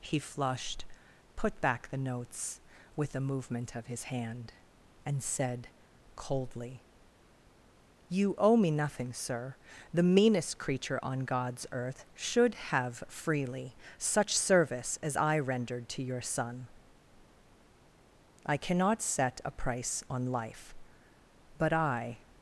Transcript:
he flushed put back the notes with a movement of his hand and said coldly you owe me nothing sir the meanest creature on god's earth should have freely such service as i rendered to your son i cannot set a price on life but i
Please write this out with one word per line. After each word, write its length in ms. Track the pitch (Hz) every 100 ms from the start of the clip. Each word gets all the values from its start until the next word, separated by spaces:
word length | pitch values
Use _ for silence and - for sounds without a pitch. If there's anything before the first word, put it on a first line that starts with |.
he 180 | - 151
flushed 640 | - - 135 127 - - - - - - -
put 260 | - 214 -
back 300 | 147 120 -
the 80 | 135
notes 640 | 131 123 120 - - - - - - -
with 180 | 147
a 60 | 135
movement 560 | 135 139 127 120 123 120
of 120 | 113
his 160 | 117
hand 500 | - 127 113 120 113 - - - - - -
and 160 | 143
said 460 | - - 127 123 117 - - - - -
coldly 680 | - 135 127 117 120 131 - - - _ - - - - - - - - -
you 260 | 180 202 -
owe 180 | 208 233
me 160 | 180
nothing 400 | 151 147 - 127
sir 460 | 117 - 120 127 - - - -
the 100 | 165
meanest 560 | 175 190 220 202 - -
creature 420 | - 131 - 135
on 240 | - 131 127
god's 400 | 127 123 123 -
earth 320 | 127 123 - -
should 400 | - - 240 240 - -
have 320 | 135 127 120 -
freely 680 | - - 151 131 131 131 - - -
such 400 | - 214 202 -
service 640 | - 185 151 123 - -
as 140 | 147 135
i 240 | 151 156
rendered 480 | 131 127 117 123 120
to 160 | -
your 180 | 127 127
son 460 | - - 120 123 123 - - - - - - - - - - - - - - - - - -
i 100 | 147
cannot 460 | - 180 190 220
set 380 | - - 127 -
a 60 | -
price 540 | - 135 123 120 - -
on 180 | 127 127
life 460 | 123 113 - - - - - - - - - - -
but 160 | 160
i 460 | 160 151 120 117 117 - -